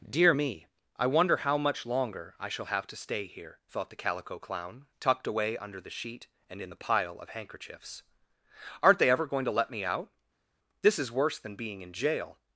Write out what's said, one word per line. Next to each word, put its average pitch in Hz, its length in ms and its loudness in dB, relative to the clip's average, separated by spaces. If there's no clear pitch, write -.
"Dear 160 260 6
me! 139 340 0
I 127 120 2
wonder 165 300 6
how 143 200 2
much 147 280 0
longer 110 540 -2
I 98 80 -6
shall 104 200 -6
have 98 200 -2
to - 80 -14
stay 107 300 -6
here," 82 420 -14
thought - 220 -6
the - 80 -16
Calico 90 420 -4
Clown, 95 480 -10
tucked - 260 2
away 110 300 0
under 98 240 -10
the - 80 -16
sheet - 380 -12
and 98 120 -12
in 90 100 -10
the 87 140 -14
pile 92 340 0
of - 140 -14
handkerchiefs. - 720 -14
"Aren't 185 160 8
they 143 100 6
ever 143 160 4
going 135 200 -2
to 113 100 0
let 110 160 2
me 107 140 -6
out? 107 260 -4
This 208 180 4
is 123 100 -2
worse 135 300 0
than 104 160 -10
being 104 260 -8
in 90 100 -12
jail!" 98 460 -4